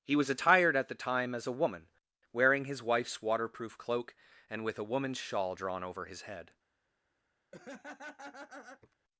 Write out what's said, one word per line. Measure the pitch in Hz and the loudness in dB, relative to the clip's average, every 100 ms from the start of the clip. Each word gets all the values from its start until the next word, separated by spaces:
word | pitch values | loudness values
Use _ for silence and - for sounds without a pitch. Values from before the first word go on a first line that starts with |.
He | - | 2
was | 147 139 | 2 4
attired | 131 165 185 175 | 2 6 8 6
at | 135 127 | 4 0
the | |
time | 120 131 127 123 | -6 -2 0 0
as | 123 | -4
a | 131 | -4
woman, | 123 156 87 82 _ _ _ _ | 0 -2 -2 -14 _ _ _ _
wearing | 117 131 139 | 4 6 6
his | 135 135 | 0 -4
wife's | 113 117 123 - | 2 2 2 -4
waterproof | 107 113 113 - 113 - | 0 0 0 -6 -10 -8
cloak, | - 120 120 - _ - _ | -2 -2 -2 -16 _ -20 _
and | 110 | -4
with | 110 107 | -4 -4
a | 107 | -2
woman's | 131 135 127 | -2 -2 -4
shawl | - 110 92 | -4 -2 -2
drawn | 92 95 92 | -2 -4 -4
over | 92 92 | -6 -8
his | 90 90 | -10 -12
head. | - 95 87 _ _ _ _ _ _ _ _ _ _ - 339 269 285 - 294 294 277 269 277 269 226 262 _ _ _ | -12 -12 -14 _ _ _ _ _ _ _ _ _ _ -20 -16 -16 -16 -14 -16 -14 -16 -16 -18 -18 -18 -20 _ _ _